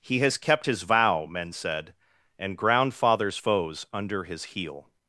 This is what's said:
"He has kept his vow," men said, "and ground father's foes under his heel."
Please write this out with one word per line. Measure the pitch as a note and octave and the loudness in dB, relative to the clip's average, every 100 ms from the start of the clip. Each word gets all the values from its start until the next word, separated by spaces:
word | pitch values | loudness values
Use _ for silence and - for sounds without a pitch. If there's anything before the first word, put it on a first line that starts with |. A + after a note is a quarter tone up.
"He | - B2+ | -2 2
has | C#3 - | 2 0
kept | - D#3 | 2 2
his | - G#2+ | 2 -4
vow," | F2+ A2+ A2+ E2 D#2 | 2 4 6 2 -2
men | F2 F2 | -8 -8
said, | E2 F2 D#2 D#2+ _ _ _ _ - | -6 -4 -6 -8 _ _ _ _ -10
"and | F#2+ F#2 | -8 -2
ground | G#2+ A#2+ C3+ | 2 4 2
father's | - B2 A2 G2+ | 2 2 4 0
foes | - A2+ G#2 E2 D#2 - | -2 0 0 0 -8 -10
under | G#2 G2+ G2+ | -8 -6 -6
his | F2 E2 | -6 -10
heel." | - G2 D#2+ C#2+ _ _ | -10 -8 -10 -12 _ _